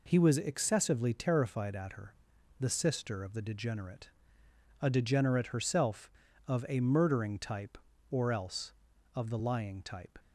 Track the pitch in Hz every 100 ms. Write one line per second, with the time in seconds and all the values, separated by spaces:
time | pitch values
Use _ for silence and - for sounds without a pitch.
0 | - 180 165 139 151 - - 214 - 127
1 | 120 117 - 165 120 117 101 98 95 -
2 | 101 - _ _ _ - 113 - - -
3 | - 101 95 110 107 104 120 110 92 101
4 | - _ _ - - _ _ - 143 127
5 | 117 135 135 127 120 120 - 180 123 107
6 | - - _ _ - 127 123 135 123 147
7 | 170 127 107 101 - 104 101 - - _
8 | _ 131 120 113 92 - - _ _ _
9 | _ 131 110 113 117 120 104 98 - 90
10 | 87 - _